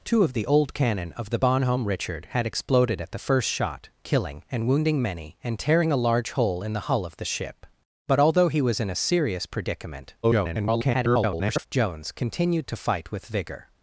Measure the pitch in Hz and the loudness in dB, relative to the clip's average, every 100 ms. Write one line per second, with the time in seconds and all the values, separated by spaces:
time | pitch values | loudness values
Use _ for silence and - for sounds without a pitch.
0 | - 233 160 120 104 147 143 - 127 101 | 2 2 2 0 2 2 2 0 0 0
1 | 85 - 95 110 127 131 127 127 104 95 | -4 -8 -4 0 2 2 2 0 0 -2
2 | - 80 - 127 113 - - 127 123 85 | -4 -8 -4 -4 -4 -6 2 2 4 0
3 | 85 98 - 135 - - 95 69 - _ | -6 -8 0 0 0 -2 -4 -4 -16 _
4 | - 139 85 71 - 120 117 143 156 151 | -2 0 0 -8 -6 -2 2 2 2 0
5 | 117 85 78 - 123 113 - 165 165 135 | -2 -4 -10 -8 -6 -4 2 2 4 2
6 | 120 117 117 - 110 90 107 107 - 123 | 2 2 0 0 0 0 -4 -4 0 -2
7 | 87 - - - 85 - - _ _ _ | -2 -8 -8 -6 -8 -10 -20 _ _ _
8 | - 139 151 160 175 147 127 113 101 90 | 0 4 4 4 2 4 0 0 -2 -2
9 | - 175 139 90 - - 87 85 90 71 | 0 0 0 -2 -4 -6 -4 -6 -8 -12
10 | 67 _ 113 107 85 85 104 113 - 123 | -14 _ 2 2 0 -2 0 2 2 2
11 | 120 120 104 82 101 - - 131 104 80 | 2 2 2 0 -2 -2 -2 0 0 -2
12 | - - 120 - 175 170 143 - - 92 | -10 -4 -4 0 0 0 -2 -4 -2 -2
13 | - 101 - 104 85 71 - _ | -4 -8 -4 -6 -4 -10 -14 _